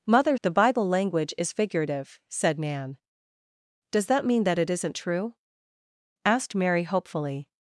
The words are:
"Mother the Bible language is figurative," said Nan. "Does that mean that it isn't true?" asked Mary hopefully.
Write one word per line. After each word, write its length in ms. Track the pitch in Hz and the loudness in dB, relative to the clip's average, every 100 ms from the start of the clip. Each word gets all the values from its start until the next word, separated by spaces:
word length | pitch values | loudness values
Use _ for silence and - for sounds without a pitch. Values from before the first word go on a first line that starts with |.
| - | 4
"Mother 300 | 233 294 269 | 4 4 0
the 100 | 185 | 2
Bible 360 | 170 226 247 190 | 4 4 2 0
language 460 | 185 196 175 156 - | 0 0 -2 -2 -4
is 160 | 175 | -6
figurative," 640 | - 214 170 151 143 139 - _ | -2 -2 -2 -2 -4 -8 -18 _
said 300 | - 175 151 | -2 -2 0
Nan. 380 | 151 143 135 135 _ _ _ _ _ _ _ _ _ | -4 -6 -8 -14 _ _ _ _ _ _ _ _ _
"Does 160 | 214 196 | -2 2
that 180 | 269 | 2
mean 180 | 240 240 | 2 2
that 140 | 190 170 | 2 2
it 100 | 165 | 0
isn't 260 | 180 165 | -2 -4
true?" 400 | - - 175 220 _ _ _ _ _ _ _ _ _ | -6 -4 -4 -4 _ _ _ _ _ _ _ _ _
asked 300 | 202 240 - | 0 0 0
Mary 280 | 202 185 175 | 0 2 2
hopefully. 640 | 170 185 - 160 147 139 143 _ | 0 -4 -2 -6 -6 -8 -12 _